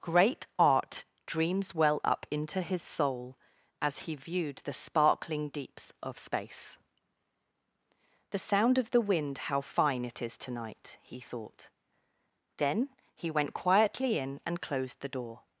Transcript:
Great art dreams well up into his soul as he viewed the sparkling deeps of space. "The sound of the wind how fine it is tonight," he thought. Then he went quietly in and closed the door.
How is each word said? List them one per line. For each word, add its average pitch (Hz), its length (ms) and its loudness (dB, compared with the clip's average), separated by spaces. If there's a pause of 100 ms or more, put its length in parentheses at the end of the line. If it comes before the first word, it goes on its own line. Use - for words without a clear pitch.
Great 175 460 2 (100)
art 143 460 4 (240)
dreams 175 480 -2
well 151 280 4
up - 280 0
into 151 320 -2
his 170 180 -2
soul 127 560 -2 (420)
as 147 200 -2
he 160 160 -6
viewed 160 420 -4
the - 160 -8
sparkling 151 760 2
deeps - 520 -6
of 131 160 -8
space. - 640 -8 (1500)
"The 196 80 -2
sound 233 400 4
of 240 100 -4
the 247 100 4
wind 160 380 2
how 139 240 0
fine 139 420 2
it 123 160 -6
is 120 200 -6
tonight," 117 640 -8
he - 160 -12
thought. - 500 -12 (880)
Then 170 320 0 (260)
he 170 140 -4
went 147 240 0
quietly 208 640 2
in 139 260 -4
and 170 160 -4
closed 131 420 -4
the 135 60 -6
door. 117 360 -8 (160)